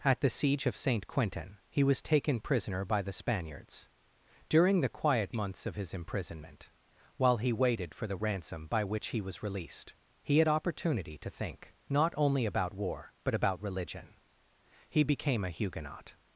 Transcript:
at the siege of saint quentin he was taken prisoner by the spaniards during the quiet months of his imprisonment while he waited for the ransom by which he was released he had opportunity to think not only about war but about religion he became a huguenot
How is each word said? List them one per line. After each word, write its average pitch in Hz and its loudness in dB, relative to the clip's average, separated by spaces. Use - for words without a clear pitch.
at 131 2
the 135 4
siege 139 2
of 123 2
saint 117 0
quentin 101 -2
he 143 2
was 135 4
taken 143 2
prisoner 98 0
by 101 0
the 95 -4
spaniards - -4
during 180 6
the 131 0
quiet 123 0
months 101 -2
of 87 -4
his 92 -4
imprisonment 85 -6
while 127 4
he 117 2
waited 110 2
for - -4
the 95 -2
ransom 90 -2
by 107 0
which 104 -2
he 110 -2
was 92 -6
released 98 -6
he 147 4
had 156 4
opportunity 139 -2
to - -8
think - -10
not 147 2
only 139 2
about 90 0
war 92 -4
but 117 0
about 95 0
religion 92 -4
he 151 2
became 127 2
a 90 -2
huguenot 82 -4